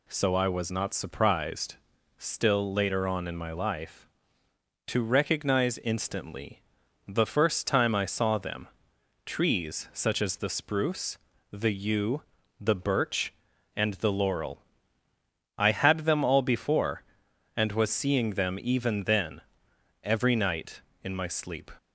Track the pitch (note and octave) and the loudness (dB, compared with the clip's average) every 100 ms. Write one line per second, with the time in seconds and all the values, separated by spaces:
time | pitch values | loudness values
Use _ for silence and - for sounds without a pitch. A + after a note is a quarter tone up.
0 | _ - G2 F#2 F#2+ F2+ F2 F#2 G2 - | _ 0 2 4 2 0 -2 -2 -2 -4
1 | F#2 - G#2+ E2+ D#2 E2+ - - _ _ | -8 2 4 4 0 -6 -10 -12 _ _
2 | _ _ - - A2 G2+ G2+ G2 G2+ F#2+ | _ _ -12 0 2 4 2 0 0 0
3 | F#2+ F#2 F2 E2+ E2 E2 G#2 D#2+ D#2+ - | 0 -2 -4 -6 -6 -4 -4 -4 -8 -14
4 | _ _ _ _ _ _ _ _ - B2+ | _ _ _ _ _ _ _ _ -4 -4
5 | A2+ C3 D3 D3 C#3+ C3 B2 - A#2 A2+ | 2 0 2 0 2 2 2 -2 -2 -2
6 | - G2 D#2 C2+ C#2+ - _ _ _ _ | -2 -6 -6 -10 -12 -16 _ _ _ _
7 | - G2 G#2+ D3 D#3+ - - C3+ A#2 G#2+ | -4 0 2 4 2 2 0 2 2 2
8 | G2 - A2+ G#2+ F#2 - - _ _ _ | -2 0 0 0 -2 -10 -14 _ _ _
9 | _ _ - - E3+ G2+ D#2 - - - | _ _ -10 -2 0 0 -2 -8 -10 -4
10 | A2+ G#2 G2+ - G2 - - G2+ B2+ F#3+ | -2 0 -2 -2 -6 -6 -2 0 0 -2
11 | - - _ _ _ G#2 A2 G2 G2+ G#2+ | -8 -10 _ _ _ -2 -2 0 0 0
12 | G#2 D3 _ _ _ _ G#2 G2 G2+ G2 | 0 -4 _ _ _ _ 0 2 2 0
13 | D#3+ - - _ _ _ _ - G#2+ F#2+ | 0 -4 -6 _ _ _ _ -2 -2 0
14 | G#2+ G2 G2 F2 D2+ - _ _ _ _ | 0 2 0 0 -4 -8 _ _ _ _
15 | _ _ _ _ _ - G#2 G#2+ D3 D#3+ | _ _ _ _ _ 2 2 6 4 4
16 | D#3 D3+ C3 C#3 C3 A#2+ - D#3 D#2+ D2 | 2 2 4 4 4 0 2 2 2 -4
17 | _ _ _ _ _ - A2 G#2 G#2+ - | _ _ _ _ _ -2 0 2 0 0
18 | C#3 C#3 A2+ G2+ F#2 F#2+ B2 B2+ A#2+ G#2 | 0 2 2 0 -2 -2 -2 0 0 -2
19 | F#2+ G#2+ D#2+ D#2 - _ _ _ _ _ | 2 0 0 -10 -20 _ _ _ _ _
20 | G2 A2 B2 A#2 G2 E2 - - _ _ | -2 0 2 2 0 -2 -8 -18 _ _
21 | G2 F#2+ F2+ - - D#2+ - - _ | -6 -4 -6 -6 -8 -10 -12 -20 _